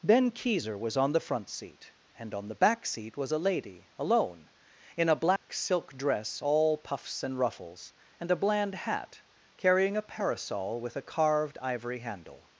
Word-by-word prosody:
Ben 245 +3 +7
Keezer 190 - -1
was 115 +3 -3
on 135 +1 +4
the 165 - +4
front 110 - -4
seat, - - -11 0.2
and 115 -2 -10
on 100 0 -6
the 110 - -8
back 230 - +4
seat 110 0 -5
was 140 0 -4
a 155 - +3
lady, 155 - -2
alone, 85 -3 +1 0.5
in 170 0 +3
a 160 - +6
black 185 +5 +1
silk 175 -6 -1
dress 130 -6 -1
all 155 +2 +4
pufFs 145 -3 -6
and 130 -1 -4
ruffles, 90 -8 -3 0.3
and 170 +1 -3
a - - +6
bland 205 +1 +1
hat, 190 - -4 0.4
carrying 190 +1 +4
a 215 - +1
parasol 120 - -3
with 120 0 -7
a 140 - -5
carved 155 -2 +1
ivory 125 -1 -3
handle. 110 -8 -11
145 Hz, 175 wpm, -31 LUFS, 115-185 Hz, 0.5 s, Ben